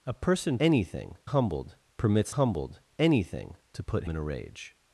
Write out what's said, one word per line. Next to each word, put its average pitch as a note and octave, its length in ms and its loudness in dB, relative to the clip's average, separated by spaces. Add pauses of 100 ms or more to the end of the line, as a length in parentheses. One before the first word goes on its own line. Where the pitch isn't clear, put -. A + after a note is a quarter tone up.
A B2+ 60 -6
person F3 440 0
anything G2 680 2
humbled F2+ 520 -2 (220)
permits G#2 380 2
humbled E2 520 -2 (160)
anything G2+ 600 2 (160)
to - 100 -10
put - 240 -4
in E2 80 -4
a D#2 60 -4
rage. - 540 -8 (180)